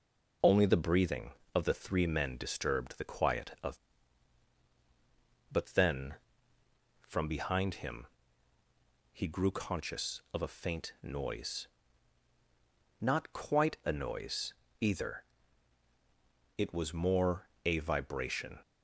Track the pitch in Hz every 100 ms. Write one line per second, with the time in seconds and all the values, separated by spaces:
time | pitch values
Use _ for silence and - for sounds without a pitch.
0 | _ _ _ _ 90 101 101 92 80 90
1 | 90 64 57 - _ 90 80 - - 92
2 | 85 78 69 62 - - 76 67 60 -
3 | - - 73 60 - - - - _ _
4 | _ _ _ _ _ _ _ _ _ _
5 | _ _ _ _ _ 92 - - 90 67
6 | 67 78 _ _ _ _ _ _ _ _
7 | - 90 78 78 - 92 98 - 73 58
8 | 64 _ _ _ _ _ _ _ _ _
9 | _ - 90 87 95 - - 87 - -
10 | - - _ 85 80 - 90 82 - -
11 | - 69 65 55 53 - - _ _ _
12 | _ _ _ _ _ _ _ _ _ _
13 | 123 151 - - - 147 156 - - 73
14 | 64 55 55 - - - _ _ 110 95
15 | 78 - _ _ _ _ _ _ _ _
16 | _ _ _ _ _ - 101 82 78 85
17 | 90 92 92 87 - _ 87 82 76 73
18 | 67 69 65 - 58 53 _ _